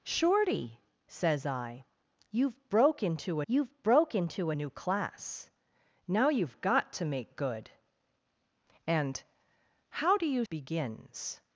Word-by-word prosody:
"Shorty," 340 - +2 0.3
says 155 -5 0
I, 125 -2 -5 0.5
"you've 250 +2 +1
broke 245 +5 +5
into 165 -2 -1
you've 265 +1 +1
broke 265 +4 +5
into 175 -2 -1
a - - 0
new 145 -1 -4
class. 190 +8 -4 0.6
Now 215 +10 +4
you've 185 - 0
got 190 - +2
to 180 - -3
make 135 -6 -5
good." 125 -6 -4 1.2
And 150 -5 0 0.7
how 375 +4 +3
do 345 - -1
you 260 -5 +1
begins? 150 -6 -6
175 Hz, 120 wpm, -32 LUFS, -, 1.2 s, broke